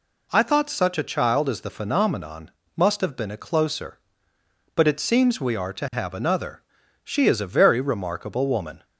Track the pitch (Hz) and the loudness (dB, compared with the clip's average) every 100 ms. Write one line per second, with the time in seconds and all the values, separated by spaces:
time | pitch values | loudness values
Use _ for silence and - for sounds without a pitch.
0 | _ _ _ 196 226 202 294 - 180 175 | _ _ _ 0 4 2 0 0 0 0
1 | 139 - 120 127 147 110 101 - 104 147 | -4 0 2 2 0 -4 -8 -8 -2 0
2 | 208 113 78 80 78 _ _ - 190 - | 0 -2 -6 -12 -14 _ _ 0 0 2
3 | 175 131 104 107 - 160 156 - 80 - | -4 -4 -6 -8 -2 0 0 -2 -10 -14
4 | _ _ _ _ _ _ _ - 151 143 | _ _ _ _ _ _ _ 2 2 2
5 | - 240 254 233 127 110 92 - 139 123 | 0 2 2 2 -2 -2 -4 -4 -6 -4
6 | 92 92 135 185 87 - _ _ _ _ | -4 -2 -2 -2 -4 -12 _ _ _ _
7 | - - 254 107 95 120 190 120 139 104 | -6 2 2 2 0 4 6 4 0 -2
8 | 90 87 107 117 135 117 80 82 _ | -4 -6 -4 -2 0 -2 -4 -12 _